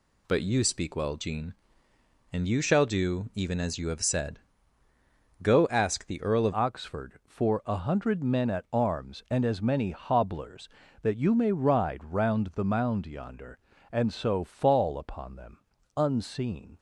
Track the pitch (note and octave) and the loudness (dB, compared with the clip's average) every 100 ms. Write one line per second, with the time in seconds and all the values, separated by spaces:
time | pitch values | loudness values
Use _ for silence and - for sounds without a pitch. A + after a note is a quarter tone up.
0 | _ _ - F2+ F#2 B2+ A#2 - E2 D#2+ | _ _ -2 0 2 2 0 -2 -4 -2
1 | D2 D2 E2+ D#2 E2 - _ _ _ _ | -4 -4 -6 -6 -8 -12 _ _ _ _
2 | _ _ _ F2+ F2+ B2 - D3+ C#3 G2 | _ _ _ -2 0 0 4 4 4 2
3 | F#2 F2+ G#2 G#2 F2+ F2 F2 E2 E2 D#2+ | 2 0 -4 -4 -2 -2 -2 -4 -6 -2
4 | - F2 D2 - _ _ _ _ _ _ | -2 -2 -4 -10 _ _ _ _ _ _
5 | _ _ _ _ G2+ C3+ E3+ A#2+ G2 - | _ _ _ _ 4 6 6 4 2 -2
6 | - F2+ G2+ A2+ A2 G2+ B2 - - D2+ | -6 -6 0 2 2 2 -2 -4 -12 -12
7 | C2+ - _ - A2+ G#2+ - G2+ F#2 F#3+ | -12 -18 _ 0 2 2 0 -4 0 0
8 | A3+ G3+ C3 B2+ B2 F#2 - A#2 A#2 D#2 | 0 0 2 2 0 -2 -2 0 2 0
9 | C2+ C2+ _ B2+ A#2+ G2 A2 C#3 G2+ D#2 | -6 -16 _ 0 0 0 0 0 -2 -6
10 | - B2 G#2 E2 B1+ F#2 - - - - | 0 2 2 -4 -8 -14 -20 -20 -20 -2
11 | A2+ G#2+ D#3 A#3 A3+ F3+ C3+ C3 E2 B1+ | -2 2 2 4 2 2 4 4 2 -4
12 | D2+ F#2 A2 A2 G2 - G2 G#2+ B2 G#2+ | -4 0 2 2 0 -2 0 2 0 -2
13 | D#2+ C#2+ B1+ C2 C2+ - _ _ _ A#2+ | -4 -10 -12 -14 -16 -18 _ _ _ 0
14 | A#2 - A#2+ G2 E2+ - C#3 C3+ F2+ C#2+ | 0 0 -2 0 -2 0 2 4 2 -4
15 | - - C2 C2 A#1 - _ _ _ - | -10 -12 -12 -14 -18 -20 _ _ _ -2
16 | D3+ B2+ - - B2 D#2 - - | 0 0 -4 -6 -6 -6 -12 -20